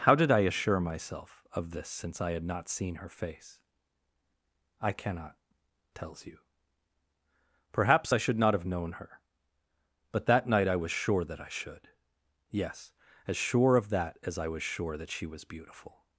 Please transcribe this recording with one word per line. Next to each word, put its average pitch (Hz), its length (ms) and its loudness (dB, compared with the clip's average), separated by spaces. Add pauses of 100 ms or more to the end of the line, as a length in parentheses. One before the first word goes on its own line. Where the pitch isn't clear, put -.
How 139 100 10
did 151 160 4
I 113 80 8
assure 95 400 2
myself 82 720 -6
of 85 180 -6
this 82 180 -8
since - 340 -8
I 87 100 -2
had 82 120 -2
not 87 240 -6
seen 90 280 -4
her 87 120 -12
face? - 540 -12 (1200)
I 104 120 0
cannot 85 420 -8 (580)
tells - 320 -12
you. 82 140 -16 (1300)
Perhaps 123 400 4
I 127 60 6
should 113 220 2
not 110 160 6
have 90 100 -2
known 87 300 -4
her; - 260 -16 (920)
but 107 120 -2
that 120 220 6
night 98 220 4
I 92 80 2
was 82 120 -2
sure 92 360 0
that 78 160 -12
I - 80 -14
should. - 400 -12 (600)
Yes, - 440 -6 (340)
as 92 80 -2
sure 127 400 4
of 107 140 2
that 87 340 -2
as 87 140 -6
I 82 100 -4
was 80 160 -6
sure 82 320 -6
that 76 140 -10
she - 160 -8
was 78 180 -10
beautiful! - 640 -18 (120)